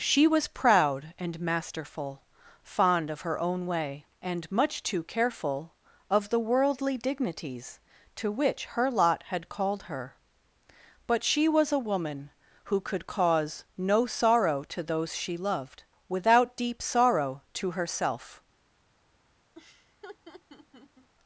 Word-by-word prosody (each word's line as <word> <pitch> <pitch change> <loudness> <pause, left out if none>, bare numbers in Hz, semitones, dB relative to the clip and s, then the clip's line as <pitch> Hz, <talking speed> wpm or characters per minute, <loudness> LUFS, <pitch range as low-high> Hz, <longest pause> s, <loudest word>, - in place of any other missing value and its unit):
She 290 +2 +6
was 315 -1 +4
proud 160 - +4
and 170 -2 -6
masterful, 160 -4 -5 0.4
fond 175 -4 +2
of 155 - -8
her 165 -3 -3
own 180 +1 -2
way, 150 -5 -4
and 175 -3 -6
much 275 +9 +1
too 180 -5 -2
careful 165 - -2 0.3
of 205 +1 +2
the 235 - +2
worldly 265 +3 +1
dignities 170 - -5 0.4
to 210 -2 -2
which 275 +6 0
her 245 +3 0
lot 170 -9 +3
had 180 -1 -5
called 200 0 -3
her: - - -9 0.9
but 235 -1 +1
she 305 +1 +4
was 310 -1 +4
a 280 -4 +1
woman 150 -8 -4 0.3
who 200 -1 0
could 185 -2 -5
cause 165 -4 +1
no 205 +6 +3
sorrow 220 - +3
to 175 - -7
those 160 -1 -3
she 175 -1 -4
loved 180 -8 -4 0.3
without 235 +7 +5
deep 240 -1 -4
sorrow 150 - +2
to 185 -2 -3
herself. 175 -2 -4
185 Hz, 125 wpm, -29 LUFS, 160-235 Hz, 0.9 s, She